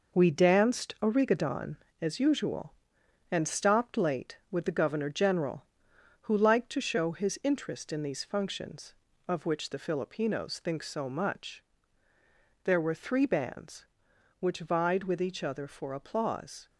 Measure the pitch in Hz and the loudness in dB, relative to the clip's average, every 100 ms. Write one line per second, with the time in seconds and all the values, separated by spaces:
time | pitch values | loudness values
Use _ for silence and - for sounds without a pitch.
0 | _ 180 180 143 180 190 226 240 - - | _ 6 6 8 6 8 6 2 -8 -2
1 | 220 247 269 185 147 135 - 151 _ _ | 2 2 2 2 0 -4 -8 -10 _ _
2 | 160 - 277 285 175 - - _ _ _ | -6 0 2 2 -2 -4 -10 _ _ _
3 | _ _ _ 175 156 - 202 214 240 - | _ _ _ -2 0 0 4 4 2 0
4 | 160 131 - - _ 175 165 165 151 151 | 0 0 -6 -20 _ -4 -2 0 0 0
5 | 143 147 196 180 139 - _ _ _ _ | -4 0 2 2 -2 -6 _ _ _ _
6 | _ _ - 208 214 233 - 285 - 208 | _ _ -2 4 6 4 2 -6 -2 0
7 | 165 165 196 - 285 285 - 139 - 151 | -2 0 -4 -2 -2 -2 -4 -10 -6 -6
8 | 147 135 - 202 196 - - 151 - _ | -4 -6 -4 -4 -4 -6 -10 -12 -18 _
9 | _ _ - 175 170 156 - 139 - 147 | _ _ -4 -2 0 -2 -4 -8 -4 -4
10 | 113 - 220 147 80 - 175 160 - 156 | -4 -2 -2 -2 -4 -6 -4 -4 -6 -6
11 | 135 139 196 - - - _ _ _ _ | -6 -2 -2 -4 -12 -16 _ _ _ _
12 | _ _ _ _ _ _ - 180 160 160 | _ _ _ _ _ _ 0 2 2 -4
13 | - 254 277 165 127 - - - _ _ | -2 0 2 2 -2 -10 -16 -20 _ _
14 | _ _ _ _ 185 - 165 170 170 185 | _ _ _ _ -4 -4 -2 0 2 0
15 | 190 175 185 185 156 135 139 - 139 139 | 0 -2 -2 -4 -6 -6 -10 -8 -8 -8
16 | - 220 220 113 - - - | -4 -2 -2 -4 -8 -18 -20